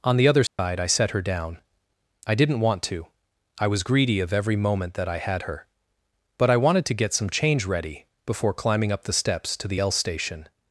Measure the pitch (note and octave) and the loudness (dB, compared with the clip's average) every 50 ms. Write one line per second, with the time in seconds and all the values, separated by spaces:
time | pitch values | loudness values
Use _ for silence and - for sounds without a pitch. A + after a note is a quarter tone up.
0 | - B2+ B2 B2 B2+ C#3+ C#3+ D3 A#2+ - _ - F#2 F2+ F2+ F2+ F2+ F2+ - - | 2 2 4 6 6 6 6 6 2 2 _ -4 -4 -2 -2 -4 -2 -2 2 2
1 | A2+ G2+ - G2+ F2+ F#2+ F#2 E2+ E2 E2 E2 - _ _ _ _ _ _ _ _ | 0 0 0 -2 -2 -2 -4 -4 -4 -8 -10 -14 _ _ _ _ _ _ _ _
2 | _ _ _ _ - - A2 G#2+ D3 D3 D3 A2+ A2 A2+ G#2+ F2+ - - F#2+ E2+ | _ _ _ _ -4 -2 2 2 2 2 2 2 2 0 0 0 -4 -8 -8 -8
3 | D#2+ _ _ _ _ _ _ _ _ _ _ - G#2+ G#2 G2+ G2 F2+ - B2+ C#3 | -10 _ _ _ _ _ _ _ _ _ _ -2 0 0 0 -2 0 0 2 2
4 | C3+ B2 G#2+ F#2+ F#2 E2+ G2+ G2+ G2+ A2+ A2 G2+ G2+ G#2 G#2 G2 F#2 F2 - - | 4 2 2 0 0 0 -2 -2 0 0 0 2 2 0 0 0 -2 -6 -6 -6
5 | F#2 F2+ E2+ E2+ - - F#2+ F2+ - - D2+ D2 - _ _ _ _ _ _ _ | -6 -4 -4 -6 -4 -4 -4 -4 -4 -8 -10 -10 -12 _ _ _ _ _ _ _
6 | _ _ _ _ _ _ _ - B2+ A#2+ B2 A#2+ B2+ D3+ F3+ F#3+ D#3 - A#2+ G2+ | _ _ _ _ _ _ _ 0 2 4 4 4 4 4 4 4 2 0 -2 0
7 | A2+ G#2 - - G#2+ F#2+ - - - D#3 D3+ C3+ G2 F#2+ F#2 E2+ D#2+ D#2 D2 - | 0 -2 0 -2 -2 -2 -2 0 2 2 2 0 0 -2 -2 -4 -4 -6 -12 -12
8 | _ _ _ _ _ - A2+ - - G#2+ F#2+ - - A#2 G#2+ G#2+ G#2+ G#2 G2+ G2 | _ _ _ _ _ -6 -4 0 0 -2 -2 0 0 0 2 2 2 0 -2 -4
9 | _ - G2+ - - A#2 F#2 E2 - - - - - G2 F#2+ F#2 G2 G2 - - | _ -4 -4 -2 0 -2 -2 -2 -4 -8 -8 -8 -6 -4 -2 0 0 0 0 -2
10 | - F#2 E2+ D#2 - - - D#2+ D#2 - _ _ _ _ | -2 -4 -4 -4 -6 -8 -8 -12 -14 -20 _ _ _ _